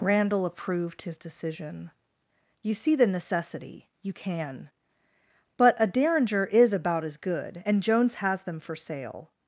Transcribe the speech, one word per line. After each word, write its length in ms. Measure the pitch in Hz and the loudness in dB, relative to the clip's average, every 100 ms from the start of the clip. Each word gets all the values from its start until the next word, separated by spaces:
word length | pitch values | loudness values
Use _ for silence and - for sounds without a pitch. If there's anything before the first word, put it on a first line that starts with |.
Randall 440 | 190 208 208 196 | 2 2 2 0
approved 580 | 180 - - 175 170 - | -2 -4 -4 -2 -2 -6
his 140 | 175 160 | -10 -10
decision. 720 | 165 - 165 160 151 165 170 _ _ _ _ _ _ _ | -14 -8 -8 -8 -12 -12 -14 _ _ _ _ _ _ _
"You 120 | 214 | -6
see 220 | 214 311 | -2 0
the 120 | 294 220 | 4 4
necessity. 800 | 185 - 175 165 156 - - _ _ | 4 -2 -4 -4 -12 -12 -16 _ _
You 120 | 196 | -10
can. 560 | - 196 170 147 127 143 _ _ _ _ _ _ _ _ - | -8 -8 -6 -8 -10 -16 _ _ _ _ _ _ _ _ 6
But 180 | 247 233 | 6 6
a 80 | |
derringer 600 | 220 247 302 330 240 202 | 2 4 2 2 2 0
is 280 | 196 220 240 | 4 6 6
about 300 | 196 165 165 | 4 -2 -2
as 140 | 156 143 | -4 -6
good, 460 | 185 165 127 175 | -4 -4 -6 -8
and 180 | 202 208 | 0 0
Jones 320 | 208 226 240 | 4 4 2
has 280 | - 196 190 | 0 -2 -2
them 180 | - 160 | -6 -10
for 140 | - | -10
sale. 540 | 156 - 139 120 95 160 _ | -12 -8 -10 -10 -12 -18 _